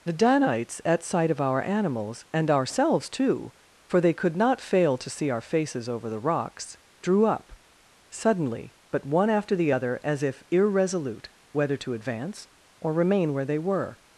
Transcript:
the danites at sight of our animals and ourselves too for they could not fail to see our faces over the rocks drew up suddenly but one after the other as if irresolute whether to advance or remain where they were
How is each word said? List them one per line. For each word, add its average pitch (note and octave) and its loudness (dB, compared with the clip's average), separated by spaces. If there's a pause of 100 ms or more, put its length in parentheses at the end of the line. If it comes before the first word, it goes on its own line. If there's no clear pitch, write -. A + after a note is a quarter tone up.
the E3+ -2
danites G#3 2
at E3+ 2
sight E3 0
of D3+ 0
our C3+ 0
animals C3+ -4
and D#3+ 2
ourselves D#3 2
too D#3+ -2 (380)
for F#3 4
they E3+ 4
could E3+ -2
not B3 2
fail E3 2
to - -10
see D3+ -4
our A#2 -2
faces C#3+ -4
over A#2 -6
the A2 -4
rocks - -4 (240)
drew G3 4
up - -2 (580)
suddenly E3 -2 (160)
but - -2
one E3+ 2
after G#3 0
the E3+ 2
other B2+ 0
as D3 -2
if C#3 -4
irresolute F#3 0 (220)
whether C#3+ 0
to B2+ -6
advance A#2 -8 (320)
or D#3+ -2
remain F3 2
where C#3 -2
they D3 -2
were E3 -4 (180)